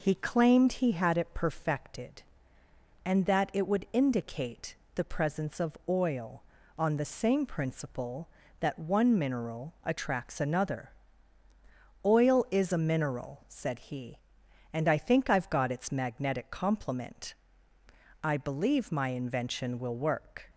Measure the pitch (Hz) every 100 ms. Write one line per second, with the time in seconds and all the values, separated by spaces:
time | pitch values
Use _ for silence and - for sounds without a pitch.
0 | 196 190 - 240 240 247 254 - 247 170
1 | 175 165 165 - 165 - - 143 - -
2 | 123 - - - _ - _ - - -
3 | - 190 185 190 196 202 190 202 - 240
4 | 277 233 - - 139 226 - - _ -
5 | 170 - 156 151 151 - 165 - - 185
6 | 175 131 113 123 - - - - 160 147
7 | 147 - 220 277 277 - 131 - - -
8 | 120 131 165 - - - 156 - 160 202
9 | 247 220 139 123 117 117 143 - - 156
10 | - 127 - - 147 175 196 165 - -
11 | - - - - - - - - - -
12 | 196 226 247 254 - 190 185 170 160 160
13 | 147 123 120 139 - - 139 123 - 143
14 | 117 110 _ _ - - - 160 160 156
15 | - - - 196 - 151 127 123 - 135
16 | 127 117 139 127 - - 190 208 - 127
17 | 117 - - - _ _ _ _ - -
18 | - - 156 147 143 139 214 285 - 151
19 | 131 127 123 123 120 - 123 123 127 120
20 | 151 139 - - -